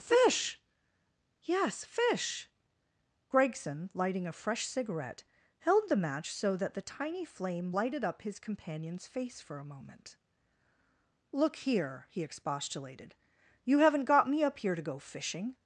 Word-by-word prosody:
"Fish!" 475 0 +5 0.8
"Yes, 365 +3 0
fish." 475 0 0 0.8
Gregson, 215 - +2
lighting 185 0 -1
a 165 - -5
fresh 215 +7 -2
cigarette, 215 -12 -5 0.4
held 405 +5 +4
the - - +5
match 155 -4 -2
so 195 -3 0
that 195 +1 -3
the 195 - -6
tiny 320 - -6
flame 180 - -5
lighted 235 +11 -1
up - - -3
his 205 -2 -7
companion's 170 -4 -8
face 255 -1 -6
for 145 -2 -11
a 145 +1 -13
moment. 135 - -17 1.2
"Look 305 +2 +2
here," 175 - -1
he 175 - -4
expostulated, 140 -2 -7 0.5
"you 280 +4 +6
haven't 300 -3 +7
got 285 -1 +7
me 295 +2 +3
up 285 0 0
here 195 -5 0
to 165 - -6
go 150 -4 -6
fishing?" 205 - -6
205 Hz, 140 wpm, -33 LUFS, -, 1.2 s, haven't